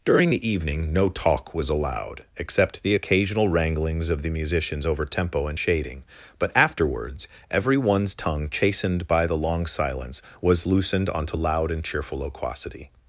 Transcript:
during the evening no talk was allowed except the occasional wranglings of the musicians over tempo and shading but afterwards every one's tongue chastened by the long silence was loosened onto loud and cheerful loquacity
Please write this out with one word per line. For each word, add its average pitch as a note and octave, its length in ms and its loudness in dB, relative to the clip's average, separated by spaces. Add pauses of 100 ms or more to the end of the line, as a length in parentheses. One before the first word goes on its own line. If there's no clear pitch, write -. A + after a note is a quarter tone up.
during F3 280 6
the A#2 200 0
evening D#2+ 440 -2
no F#2+ 160 4
talk - 440 0
was D#2 160 -2
allowed B1+ 540 -2 (140)
except - 480 0
the G2+ 100 4
occasional G2+ 560 2
wranglings D#2+ 640 0
of D2+ 100 0
the D#2+ 80 -2
musicians D#2 560 -2
over D#2+ 220 0
tempo D#2 400 -2
and D2+ 120 -6
shading C#2 460 -2 (340)
but F2 160 0
afterwards C2+ 760 0 (200)
every B2+ 280 2
one's G2+ 360 2
tongue D2+ 360 -2
chastened F2+ 580 0
by E2 180 2
the E2 120 0
long E2 280 -2
silence C2 560 -4 (200)
was F2 240 4
loosened F#2+ 440 2
onto E2 280 -4
loud D#2+ 340 0
and D#2+ 140 -4
cheerful C#2 340 -6
loquacity C2+ 720 -8 (180)